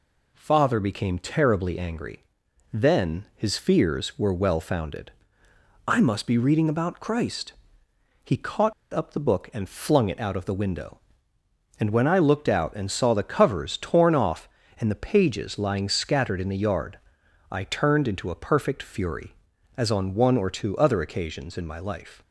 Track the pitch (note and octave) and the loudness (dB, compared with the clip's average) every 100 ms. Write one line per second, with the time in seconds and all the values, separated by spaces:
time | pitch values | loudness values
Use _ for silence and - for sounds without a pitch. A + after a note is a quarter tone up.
0 | _ _ _ _ - D3+ C#3 A2+ G2 - | _ _ _ _ 2 4 4 2 0 -2
1 | G2 F2+ - - C#3 G2 F2+ F2 F2 D#2+ | -2 -2 -4 2 2 2 0 -4 -6 -8
2 | C2+ - _ _ _ _ _ A2+ C3+ E3+ | -12 -14 _ _ _ _ _ 2 2 4
3 | F2 E2 - _ G#2+ - - F#3 F#2 C2+ | 0 -4 -8 _ -4 -2 2 4 4 0
4 | - - G#2 F2+ G2 E2 - F2+ D#2 G1+ | -6 -2 -2 0 0 0 -2 -4 -4 -10
5 | - _ _ _ _ _ _ _ - E3+ | -14 _ _ _ _ _ _ _ -2 2
6 | D#3 G#2 - A#2+ B2+ D#3 D#3 D#3 E3+ - | 2 0 0 0 2 2 2 -2 -6 -6
7 | - A#3 E3 - - - _ _ _ _ | -6 -4 -4 -6 -14 -16 _ _ _ _
8 | _ _ - C3+ - - A3 - _ - | _ _ -4 -4 -2 0 0 0 _ -6
9 | - - D3 F#2+ - A2+ F#2+ - - D3 | -4 -2 0 0 -2 -8 -8 -8 2 2
10 | G#2 - G#2 F#2 G2 F#2+ G2+ E2 G#1+ - | 2 -2 -4 -4 -4 -4 -2 -4 -8 -16
11 | _ _ _ _ _ _ _ _ G#2+ A2+ | _ _ _ _ _ _ _ _ 0 2
12 | C3+ F#3+ C#3+ D3 - F#2+ D#2 G#2+ F#2+ - | 4 4 4 4 2 0 0 -4 -6 0
13 | B2 G#2+ F#2+ - G3+ F#2 - - - F3 | 2 2 0 2 2 2 -6 -10 2 4
14 | E3+ D3+ G2 D#2 - _ _ - A2 G#2 | 6 4 2 -2 -12 _ _ -4 -2 -2
15 | - G#3 F3 G#2 A#1 - G2+ G2 G2 - | 2 4 4 0 -8 -4 -2 -2 -2 -4
16 | - C#3+ B2 F#2 F#2 F#2+ G#2 F2+ B1 - | 0 0 0 -2 -2 -2 0 -2 -4 -14
17 | _ _ _ _ _ F#2 F#2+ - D3 D3 | _ _ _ _ _ -10 -8 -2 2 4
18 | D3 G2 F#2 E2 - D3 - C3+ - - | 2 -2 -6 -8 0 0 0 -8 -10 -6
19 | F2+ B1 - _ _ _ _ - A2+ G#2 | -6 -6 -12 _ _ _ _ -6 -2 0
20 | F#2+ F#2+ B2+ B2+ F#2+ - G#2+ F#2 D3 G#2 | 0 2 2 4 0 -4 -6 2 2 2
21 | D2+ G#2 E2 - E2+ F#2 E2 D#2+ F#2+ F2 | -2 -6 -6 -8 -10 -10 -10 -8 -8 -10
22 | - - _ | -14 -20 _